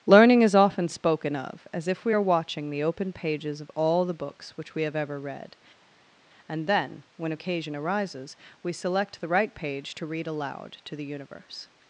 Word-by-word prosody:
Learning 230 +5 +11
is 215 -3 +6
often 195 -2 +6
spoken 155 -3 -1
of 130 -2 -9
as 175 0 -6
if 185 -1 -2
we 230 - +2
are 210 -1 +4
watching 165 -5 0
the 145 0 -3
open 190 +5 -2
pages 150 -3 -5
of 150 - -14
all 160 +3 +3
the 180 -1 -4
books 140 -2 -11
which 160 - -12
we 160 - -3
have 155 0 -3
ever 145 -2 -4
read, 140 -1 -11 0.9
and 155 0 -5
then, 160 -7 0 0.2
when 165 -1 -4
occasion 160 -1 -5
arises, 160 -4 -4 0.2
we 175 - -4
select 195 +4 -3
the 170 - -7
right 195 +5 +2
page 140 -3 -7
to 165 - -8
read 160 +1 -6
aloud 150 -4 -7
to 155 - -10
the 150 - -8
universe. 140 -1 -12
160 Hz, 190 wpm, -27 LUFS, 150-185 Hz, 0.9 s, Learning